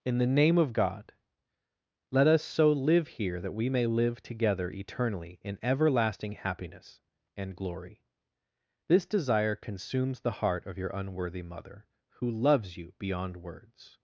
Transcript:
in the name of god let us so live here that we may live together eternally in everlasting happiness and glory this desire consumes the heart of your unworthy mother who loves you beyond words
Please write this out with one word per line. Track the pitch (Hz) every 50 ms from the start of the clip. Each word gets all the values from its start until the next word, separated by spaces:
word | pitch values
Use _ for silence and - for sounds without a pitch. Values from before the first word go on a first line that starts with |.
| _
in | 131 120
the | 123 123
name | 123 131 143 147 160 170
of | 175 165 131 110
god | 113 101 90 92 101 104 - _ _ _ _ _ _ _ _ _ _ _ _ _ _ _ _ _ _ _ _
let | 131 131 139
us | 151 160 156 -
so | - - - 156 151
live | 151 143 131 147 165 175 160
here | - - - 107 92 87 90
that | 90 92 98
we | 110 113 131
may | 131 127 120
live | 117 113 117 117 120 117 -
together | - - 117 113 113 107 98 90 90 90
eternally | 95 95 98 - - - 123 117 104 90 85 82 85 _
in | - 104 101 -
everlasting | - 123 135 135 156 156 135 123 113 110 101 - - 104
happiness | 98 - - - - - 90 78 80 98 - - - _ _ _ _ _ _ _ _
and | 104 98 95 92
glory | 92 98 90 87 85 90 92 107 _ _ _ _ _ _ _ _ _ _ _ _ _ _ _ _ _ _
this | - 165 196 -
desire | _ - 202 143 127 113 107 107 110 107
consumes | - - - 101 98 - - - 131 131 131 127 -
the | _ 120 104 -
heart | - 98 90 90 -
of | 98 85
your | 92 90 90
unworthy | - 98 98 95 92 92 90 87 87 90
mother | 87 87 85 87 - - 90 104 - _ _ _ _ _ _
who | _ 123 120
loves | 113 110 117 143 151 127 104 92 85
you | 85 85 - _
beyond | _ 101 95 92 90 92 92 90
words | 87 85 85 82 - - - _ _ - - _ _